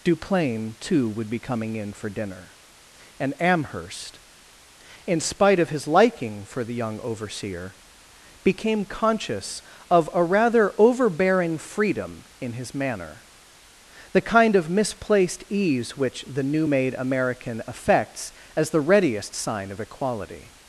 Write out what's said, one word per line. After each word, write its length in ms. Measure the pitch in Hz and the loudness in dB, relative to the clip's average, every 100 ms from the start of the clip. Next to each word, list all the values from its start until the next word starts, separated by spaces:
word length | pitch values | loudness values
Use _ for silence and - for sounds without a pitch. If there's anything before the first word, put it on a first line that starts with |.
Duplain, 720 | 185 156 - 190 147 110 110 110 | 2 0 0 0 0 -2 -6 -10
too, 280 | - 165 117 | 0 2 2
would 200 | 107 107 | -2 -4
be 80 | 113 | -6
coming 380 | - 120 110 | -4 -4 -4
in 180 | 110 104 | -6 -8
for 160 | 101 110 | -8 -8
dinner; 440 | 104 104 92 87 - - - - - - - | -6 -8 -10 -18 -20 -20 -20 -20 -20 -20 -6
and 160 | 139 143 | -6 -2
Amherst, 800 | 175 180 139 98 87 - - - - - - - - - - - | 2 2 0 -8 -10 -14 -14 -18 -20 -20 -20 -20 -20 -20 -20 -12
in 140 | - 165 | -4 -2
spite 400 | - - 202 190 | -2 2 4 4
of 100 | 160 | 2
his 180 | 147 147 | -2 2
liking 560 | 170 233 - 117 104 | 6 6 2 -8 -8
for 200 | 101 - | -10 -8
the 100 | 113 | -6
young 260 | 120 113 107 | -4 -6 -6
overseer, 760 | - 104 104 - 104 87 92 - - - - - - - | -8 -6 -8 -8 -8 -8 -10 -14 -20 -20 -20 -20 -20 0
became 400 | 196 185 220 220 | 0 2 -2 -2
conscious 760 | 190 - 220 220 - 104 - - - - - | -4 -2 0 0 -4 -6 -8 -14 -16 -20 2
of 180 | 175 156 | 4 4
a 120 | 180 | 0
rather 500 | 170 196 233 233 202 - | 2 4 4 4 2 6
overbearing 800 | 220 247 240 156 190 185 170 156 | 6 6 0 2 2 2 0 -4
freedom 640 | - - 208 117 87 85 - - | -6 -2 0 0 -4 -12 -20 -12
in 140 | 127 | -10
his 200 | 117 123 | -8 -8
manner, 520 | 143 135 107 80 73 - - - - - - - - - | -4 -4 -4 -10 -16 -20 -20 -20 -20 -20 -20 -20 -20 0
the 80 | 190 | 0
kind 340 | - 226 226 | 4 4 6
of 160 | 196 156 | 4 2
misplaced 720 | 185 214 - - 208 185 - - | 0 0 -4 2 2 2 -2 -4
ease 460 | 202 190 127 113 | 0 2 0 -2
which 300 | - 131 - - | -2 -2 -2 -8
the 160 | 139 | -4
new 220 | 135 156 | -2 0
made 300 | 156 135 131 | 2 2 0
American 680 | 123 131 131 127 120 - 113 - | -2 -2 0 -2 -4 -8 -10 -10
affects 640 | - - 165 107 - - - - - | -6 2 2 2 -10 -16 -16 -8 -4
as 140 | 156 | 0
the 120 | 165 | 0
readiest 540 | 143 202 175 104 - - | 4 4 4 -2 -6 -8
sign 340 | - 110 98 | -6 -6 -6
of 120 | 98 | -10
equality. 720 | 107 - 135 113 90 78 - - | -12 -6 -4 -4 -8 -12 -18 -20